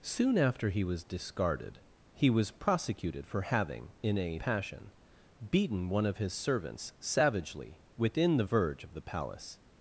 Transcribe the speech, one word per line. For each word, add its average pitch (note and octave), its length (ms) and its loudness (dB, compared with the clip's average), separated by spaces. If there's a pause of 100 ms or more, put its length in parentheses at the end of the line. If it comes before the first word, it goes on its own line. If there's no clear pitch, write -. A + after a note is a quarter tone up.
Soon B3 360 2
after B2+ 320 2
he G2 140 2
was F2 200 0
discarded, E2+ 760 -2 (300)
he - 180 4
was A2+ 220 4
prosecuted F2 760 -2
for F#2+ 180 -4
having, D2+ 500 -2 (100)
in G#2 140 2
a E2+ 220 -2
passion, G2+ 540 -4 (580)
beaten A#2 380 2
one G#2 180 2
of G2 120 0
his F#2+ 140 -2
servants E2 680 -4
savagely E2+ 800 0 (140)
within D#3 400 2
the A2 80 4
verge F#2 420 2
of D2+ 100 -18
the D#2 80 -10
palace. - 600 -8 (180)